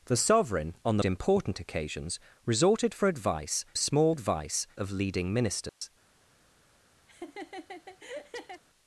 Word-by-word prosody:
The 125 - +1
sovereign, 120 - +3
on 115 -2 +1
the 100 - +2
important 100 - +1
occasions, 80 -2 -6 0.3
resorted 200 - +3
for 200 - +2
advice 105 - -2
a - - 0
small 155 +3 +4
advice 100 - -2
of 100 -1 -7
leading 95 -1 -3
ministers. 120 +2 -3
105 Hz, 100 wpm, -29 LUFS, -, 0.3 s, small